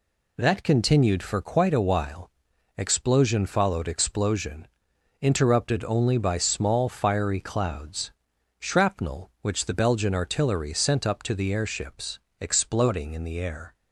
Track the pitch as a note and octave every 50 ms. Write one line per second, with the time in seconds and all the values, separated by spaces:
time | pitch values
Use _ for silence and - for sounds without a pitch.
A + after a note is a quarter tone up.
0 | _ _ _ _ _ _ _ - A2 D3 F#3+ - - - D#3 B2 G#2+ - D3+ D3
1 | C3 A2 G2 F2+ - - - G2 - - - D#3 F3+ F#3+ D#3 B2 G2 F#2 F#2 E2
2 | D2+ C#2+ D2+ E2+ F2+ _ _ _ _ _ _ _ _ _ _ - G2 - - -
3 | _ B2 B2+ C3+ C#3 A2 A#2 G#2+ G2 - - G#2+ G2+ G2 F2 E2 D#2+ E2 E2 -
4 | - - - G#2 G2+ G#2 A2 G2 - D2+ D2 D#2+ F2 _ _ _ _ _ _ _
5 | _ _ _ _ - C#3 C3+ - C#3+ A#2+ A#2+ A#2 - - A#2 G#2+ - - A2 A#2
6 | A#2+ B2 B2+ A#2+ G2+ F#2+ F2 E2+ - - - - G#2 G2+ A2+ A#2+ B2+ A#2+ - -
7 | - G2+ G2+ G#2 G#2 G2+ G2 F#2 - - - A2 G2 F2 D2 C#2+ C#2+ D2+ F2+ -
8 | - - _ _ _ _ _ _ _ _ _ _ - - - F3 G3 F#3+ - -
9 | G2 D2+ C2 - - _ _ _ - G#2+ F#2+ - - - F2+ G2 A2 A#2+ B2 A2
10 | G#2 G2+ F#2+ F2+ F2 - - - D3+ C3 G#2 E2+ D2+ D2 D2+ - - - C#3+ C3+
11 | - A2 G2+ _ - - A#2 F#2+ G2 G2 G2 G#2+ A2 G2+ - - - - _ -
12 | - - - - _ _ _ _ - - - - - _ - A2+ B2 B2 G#2 F2
13 | D2 D2+ D#2+ D#2+ D#2+ E2 E2 E2+ F2+ F2+ - E2+ E2+ - _ _ _ _